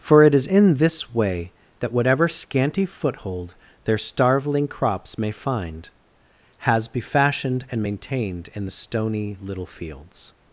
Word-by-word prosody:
For 150 0 +8
it 150 -1 +8
is 140 -1 +4
in 195 -4 +6
this 160 -4 +1
way 95 -6 -2 0.3
that 120 - -3
whatever 130 +7 +3
scanty 155 +2 0
foothold 95 - -6 0.3
their 110 -1 +1
starveling 140 +5 +1
crops 100 -2 -3
may 105 -1 -2
find, 100 - -6 0.7
has 115 -1 +1
be 120 +1 -5
fashioned 135 -1 +1
and 115 -3 -2
maintained 100 -3 -5
in 100 -2 -7
the 95 - -7
stony 105 -1 -4
little 95 -2 -8
fields. 80 0 -11
115 Hz, 140 wpm, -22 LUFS, 100-140 Hz, 0.7 s, For